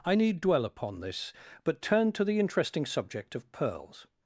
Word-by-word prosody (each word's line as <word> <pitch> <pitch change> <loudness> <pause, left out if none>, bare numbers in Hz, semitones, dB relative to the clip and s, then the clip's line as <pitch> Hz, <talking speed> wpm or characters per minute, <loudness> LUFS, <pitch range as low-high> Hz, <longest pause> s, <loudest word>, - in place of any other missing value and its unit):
I 180 +2 +3
need 220 -4 +3
dwell 180 -11 +4
upon 100 -3 -7
this, 95 +1 -6 0.3
but 160 - -1
turn 220 +1 +4
to 210 - +1
the 210 +1 +1
interesting 180 -5 +1
subject - - -5
of - - -9
pearls. - - -5
190 Hz, 185 wpm, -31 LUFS, 125-210 Hz, 0.3 s, dwell